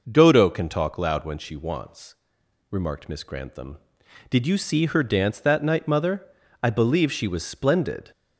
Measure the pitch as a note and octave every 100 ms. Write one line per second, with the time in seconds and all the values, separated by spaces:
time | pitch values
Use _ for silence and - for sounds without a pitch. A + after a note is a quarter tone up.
0 | - B2 E3 C3 F#2+ - E2 F#2 D#2 -
1 | E2+ D#2 D#2 D2 - D2+ E2 D2 - -
2 | - _ _ _ _ _ _ G2 E2+ C#2+
3 | - D2+ - C#2+ C2 - C2+ C#2+ _ _
4 | _ - - B2+ B2+ F#3+ - D3+ D#3+ E3
5 | B2 G2 G2+ - D3 D3+ D3 D#3+ - D3+
6 | F3 G3 - _ _ _ A#2+ A2+ A#2 E3
7 | D3+ - G#2+ F2 - - C3+ F3+ C#3 -
8 | - _ _